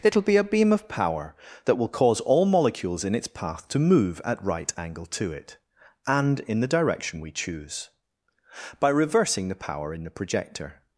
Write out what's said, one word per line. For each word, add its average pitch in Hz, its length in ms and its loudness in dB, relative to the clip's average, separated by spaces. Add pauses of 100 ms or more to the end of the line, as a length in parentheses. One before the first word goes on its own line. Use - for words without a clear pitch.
It'll 214 180 4
be 202 160 4
a 202 60 4
beam 214 300 4
of 208 140 -2
power 80 480 -2 (300)
that 120 120 4
will 117 120 0
cause 120 320 2
all 151 240 4
molecules 127 580 0
in 101 120 -2
its - 120 -4
path - 420 -8
to 139 100 -2
move 139 440 4
at 117 200 -6
right 85 340 -4
angle 85 300 -10
to 90 260 -6
it, - 240 -14 (500)
and 139 340 2
in 110 200 -2
the 127 60 0
direction 131 540 -2
we 78 100 -12
choose, 78 580 -10 (920)
by 143 100 4
reversing 156 600 2
the 95 60 -2
power 76 380 -8
in 82 120 -10
the 82 60 -12
projector. - 680 -6 (160)